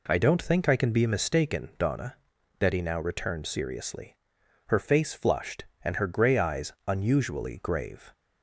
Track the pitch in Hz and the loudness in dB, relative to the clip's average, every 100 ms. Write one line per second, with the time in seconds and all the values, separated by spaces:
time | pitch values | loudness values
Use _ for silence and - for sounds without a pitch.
0 | - 87 113 175 - 175 175 - 123 113 | 0 2 4 2 2 0 4 2 2 2
1 | 117 110 - 165 151 78 - _ 82 58 | 2 0 0 0 0 -2 -6 _ -2 -2
2 | 117 - _ _ _ _ 95 90 85 82 | -10 -12 _ _ _ _ 0 0 -2 -2
3 | 85 - 107 82 73 - 67 60 - - | -4 -4 -6 -6 -6 -6 -4 -6 -10 -12
4 | - _ _ _ _ _ - 107 - 147 | -16 _ _ _ _ _ 0 0 4 2
5 | 156 - 104 76 - - - _ - 87 | 2 0 0 0 -2 -14 -16 _ -6 -2
6 | 98 98 120 127 85 69 73 - - 95 | -2 2 4 4 2 -2 -8 -8 -4 -2
7 | 104 139 123 69 60 60 - 82 57 - | 2 2 2 -4 -6 -8 -4 -4 -4 -12
8 | - _ _ _ | -20 _ _ _